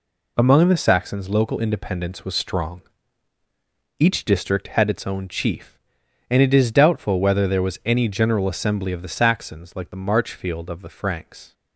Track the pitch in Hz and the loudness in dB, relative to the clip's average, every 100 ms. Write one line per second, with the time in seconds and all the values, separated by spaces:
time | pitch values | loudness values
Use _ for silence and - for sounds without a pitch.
0 | _ _ _ - 127 143 180 175 - 90 | _ _ _ 0 4 6 6 2 2 2
1 | - 101 95 104 110 135 110 104 - 92 | 0 -8 -2 0 0 -2 -2 -4 -4 -6
2 | 87 - 98 - - 92 80 87 _ _ | -6 -6 -8 -8 -4 -4 -4 -8 _ _
3 | _ _ _ _ _ _ _ _ _ _ | _ _ _ _ _ _ _ _ _ _
4 | 175 - - 95 - 98 - - 107 98 | 2 2 0 0 2 -4 -2 -2 0 -2
5 | 98 98 95 - 113 85 - _ _ _ | -6 -6 -6 -4 -4 -4 -10 _ _ _
6 | _ _ _ 127 135 139 120 113 156 156 | _ _ _ 2 4 4 4 4 4 2
7 | - 92 98 98 98 95 92 - - 120 | -2 0 2 2 2 0 -2 -4 -2 0
8 | 120 98 113 110 95 92 107 104 95 90 | 0 0 0 2 -2 -2 -2 -2 -2 -6
9 | 87 - 117 113 - 80 78 - 87 95 | -8 0 0 0 -8 -16 -12 -10 -10 -8
10 | 95 110 110 - 90 82 82 87 90 - | 0 0 -2 -8 -6 -6 -8 -10 -12 -6
11 | 98 85 - - - _ _ | -6 -6 -10 -20 -20 _ _